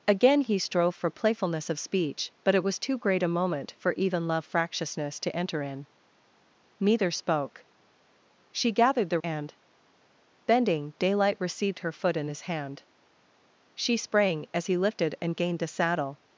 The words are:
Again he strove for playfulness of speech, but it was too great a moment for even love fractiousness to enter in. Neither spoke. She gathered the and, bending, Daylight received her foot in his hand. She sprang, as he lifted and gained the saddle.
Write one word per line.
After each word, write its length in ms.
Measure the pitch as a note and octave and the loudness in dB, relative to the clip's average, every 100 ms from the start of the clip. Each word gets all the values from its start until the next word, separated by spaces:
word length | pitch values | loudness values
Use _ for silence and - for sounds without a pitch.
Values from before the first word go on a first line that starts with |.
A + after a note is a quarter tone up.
| - | 2
Again 340 | G3 B3+ D4 | 6 6 6
he 160 | B3+ G3 | 2 0
strove 380 | - F3+ F3 | 0 2 2
for 140 | - E3 | 0 -4
playfulness 600 | - A3 A3+ F3+ D#3+ - | 0 0 2 -2 -2 -4
of 100 | D3+ | -6
speech, 520 | - F#3+ D#3 - - _ | -2 -2 -2 -4 -10 _
but 120 | - | 2
it 80 | F#3+ | 2
was 160 | F#3 F#3 | 2 -4
too 180 | - C4 | -4 -2
great 260 | G3+ F#3 | 0 2
a 140 | F3 E3+ | 2 0
moment 380 | F#3 D3+ B2 - | 0 -2 -6 -4
for 160 | F3+ | -2
even 340 | E3 F#3 E3+ E3 | 0 0 0 -2
love 180 | E3 | -2
fractiousness 760 | - E3+ E3 - D#3 - D3 - | 0 -2 -2 -4 -6 -4 -6 -4
to 140 | - | -6
enter 260 | - F3+ D#3 | -4 -4 -4
in. 260 | C#3+ C3+ C#3+ _ _ _ _ _ _ _ _ _ | -6 -8 -14 _ _ _ _ _ _ _ _ _
Neither 320 | G3 A3+ F3+ | 2 2 2
spoke. 540 | - - D#3 C3+ - _ _ _ _ _ _ _ _ _ | -2 -2 0 -2 -10 _ _ _ _ _ _ _ _ _
She 200 | - A#3 | -4 -2
gathered 380 | G#3+ A#3+ C4+ F3 | 4 2 2 0
the 100 | E3+ | -2
and, 300 | E3+ D#3 D3 _ _ _ _ _ _ _ _ _ - | -2 -6 -8 _ _ _ _ _ _ _ _ _ 2
bending, 480 | A#3+ A3+ D#3+ D3 - | 4 4 0 -4 -2
Daylight 420 | F#3 G3+ G3+ F#3+ | 0 4 2 2
received 400 | F3+ - G3+ F#3 | -6 -2 -2 -2
her 120 | E3+ | -8
foot 260 | - F#3 D#3+ | -2 -2 0
in 100 | D3 | -4
his 140 | D3 | -6
hand. 420 | - D#3+ C#3 C#3 _ _ _ _ _ _ _ _ _ - | -6 -6 -6 -12 _ _ _ _ _ _ _ _ _ -6
She 200 | - A#3 | -2 -2
sprang, 520 | - G#3 G3 D#3 D3 | 2 2 2 0 -4
as 120 | F3 E3+ | -6 -2
he 120 | F3+ | 0
lifted 380 | G3 - D#3+ - | 0 0 -2 -2
and 140 | E3+ E3 | -4 -2
gained 240 | F3 F3 | -2 -2
the 80 | E3 | -4
saddle. 520 | - E3+ F3 C#3 C#3+ _ | -2 0 0 -4 -8 _